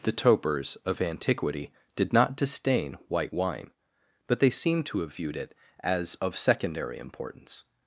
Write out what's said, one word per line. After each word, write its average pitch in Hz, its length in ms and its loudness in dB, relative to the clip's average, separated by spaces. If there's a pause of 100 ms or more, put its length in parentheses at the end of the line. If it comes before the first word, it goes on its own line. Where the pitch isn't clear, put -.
The 113 80 2
topers 78 720 2
of 92 160 -2
antiquity 80 680 -2 (240)
did 95 160 0
not 139 240 4
disdain 110 640 0 (100)
white 82 280 -2
wine, 85 380 -2 (560)
but 123 120 2
they 135 100 6
seem 165 340 0
to - 160 -4
have 82 140 -6
viewed 76 220 -6
it - 180 -8 (280)
as 90 340 0
of - 240 -4
secondary 78 600 0
importance. - 680 -12 (220)